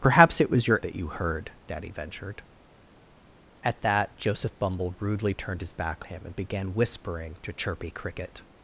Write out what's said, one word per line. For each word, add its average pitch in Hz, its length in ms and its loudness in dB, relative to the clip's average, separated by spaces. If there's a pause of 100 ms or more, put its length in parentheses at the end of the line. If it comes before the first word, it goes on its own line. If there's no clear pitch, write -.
"Perhaps 143 400 8
it 147 80 4
was 123 180 4
your 110 140 4
that - 160 -6
you 92 120 -6
heard," 80 440 -4 (160)
Daddy 85 240 -8
ventured. 92 500 -10 (1200)
At - 180 -2
that 104 360 2
Joseph - 400 -2
Bumble 90 420 -2
rudely 104 360 0
turned 92 240 -6
his 90 120 -4
back 80 320 -6
him - 220 -12
and 90 100 -12
began 95 380 -4
whispering 85 680 -2
to - 100 -10
Chirpy 85 380 -6
Cricket. - 500 -10 (220)